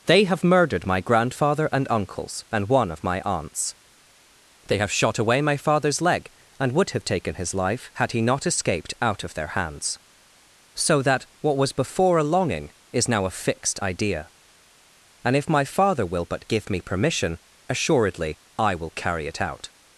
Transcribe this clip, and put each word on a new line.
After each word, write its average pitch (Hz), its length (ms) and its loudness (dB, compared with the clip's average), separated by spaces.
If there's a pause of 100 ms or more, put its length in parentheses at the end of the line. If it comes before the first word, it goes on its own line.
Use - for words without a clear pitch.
They 185 160 8
have 185 200 2
murdered 175 420 4
my 95 140 2
grandfather 127 720 2
and 135 180 0
uncles - 600 -4
and 101 180 -2
one 123 200 4
of 80 140 -8
my 92 180 -2
aunts; 82 540 -4 (920)
they 104 140 0
have 104 120 0
shot 120 280 0
away 120 240 2
my 147 140 0
father's 147 440 0
leg, 156 300 0 (280)
and 131 120 0
would 175 180 2
have - 140 -4
taken 87 320 -2
his 90 180 -6
life 95 400 -2
had 117 180 -2
he 117 100 0
not 127 260 0
escaped - 520 -2
out 113 240 -2
of - 120 -12
their 76 140 -6
hands; 78 500 -6 (760)
so 143 300 2
that 131 240 0 (140)
what 147 140 0
was 135 160 2
before 175 460 2
a 160 60 2
longing 147 500 0 (180)
is 120 160 0
now 107 180 2
a 92 120 -4
fixed - 440 -4
idea, 92 500 -4 (920)
and 123 140 2
if 147 140 -2
my 143 140 4
father 180 420 0
will 87 180 -2
but - 240 -8
give 107 220 -2
me 90 100 -2
permission, 95 580 -2 (300)
assuredly 101 680 0 (200)
I 104 160 2
will 82 300 -8
carry 82 220 -2
it 73 160 -6
out. 71 260 -6 (280)